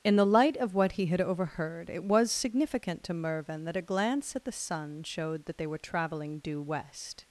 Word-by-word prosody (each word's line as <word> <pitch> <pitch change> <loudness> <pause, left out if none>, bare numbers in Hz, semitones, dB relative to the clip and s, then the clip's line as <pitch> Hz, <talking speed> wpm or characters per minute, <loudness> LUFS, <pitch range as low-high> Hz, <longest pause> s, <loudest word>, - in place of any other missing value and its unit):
In 205 0 +6
the 200 0 +8
light 240 +8 +7
of 245 -6 -1
what 195 -1 +4
he 195 - 0
had 180 +3 +2
overheard 170 -3 -3
it 170 - -7
was 215 +3 +5
significant 255 - 0
to 180 - -4
Mervyn 160 -1 -4
that 170 +3 -3
a 185 - -2
glance 220 +12 0
at 265 - -5
the 250 - -4
sun 155 -6 -6
showed 160 -1 -5
that 165 - -9
they 160 - -3
were 155 +1 -5
travelling 155 -2 -4
due 150 0 -6
west. 145 -1 -7
175 Hz, 215 wpm, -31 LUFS, 160-205 Hz, -, the